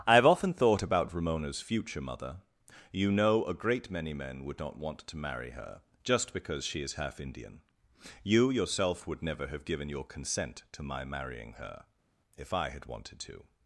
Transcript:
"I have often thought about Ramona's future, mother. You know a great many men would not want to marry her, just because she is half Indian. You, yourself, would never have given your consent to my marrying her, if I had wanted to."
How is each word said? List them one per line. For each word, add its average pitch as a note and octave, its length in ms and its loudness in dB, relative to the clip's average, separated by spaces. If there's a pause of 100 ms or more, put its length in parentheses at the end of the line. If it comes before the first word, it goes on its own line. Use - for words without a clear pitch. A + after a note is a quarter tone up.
"I A2+ 80 10
have A#2+ 100 10
often F3 300 6
thought A2 260 6
about F2 320 2
Ramona's D#2+ 480 -2
future, - 400 -4
mother. B1+ 360 -8 (540)
You G2 200 2
know G#2+ 340 6
a F2+ 80 -4
great A2+ 380 -2
many D#2+ 240 -4
men C2+ 300 -8
would C#2+ 120 -6
not D2 220 -8
want D2+ 200 -6
to - 180 -12
marry B1 340 -6
her, A1 300 -14 (220)
just B2 300 2
because D#2 320 -4
she - 160 -4
is C#2 120 -6
half C#2+ 260 -6
Indian. B1+ 420 -10 (640)
You, A2+ 260 6
yourself, F#2 560 0
would D#2+ 160 -6
never D2+ 260 -4
have C#2 180 -8
given D2 240 -4
your C#2 160 -6
consent - 680 -6
to - 120 -12
my C2+ 220 -6
marrying B1+ 480 -8
her, G1+ 320 -14 (520)
if - 160 -8
I E2 160 -2
had C2 180 -12
wanted A#1 340 -14
to." - 240 -14 (220)